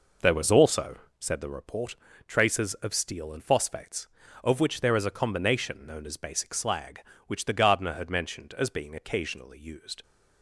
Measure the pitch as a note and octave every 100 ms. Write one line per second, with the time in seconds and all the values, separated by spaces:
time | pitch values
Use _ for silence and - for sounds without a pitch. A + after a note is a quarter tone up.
0 | _ _ F#2 D#2+ D#2+ A2 D#3 - - -
1 | - _ - D2+ D2 C#2 - G#2+ A#2+ -
2 | _ - - - A2 - G#2 - G#2+ -
3 | - F2+ D#2 D#2+ - C3 - - - -
4 | - _ - - - B2+ - - B2 A2+
5 | G2 - A#2+ F#2+ G2 B2 - - C#2+ D#2
6 | D2+ D#2+ D#2 - - - A2+ E2+ C#2 -
7 | - - _ G2+ - A2 G#2+ G2 F2+ D#2
8 | E2+ F2+ D#2 - - - C3+ - D2 D#2
9 | - G#2+ D#2 - B1+ C2+ D#2 D2 - -
10 | _ _ _ _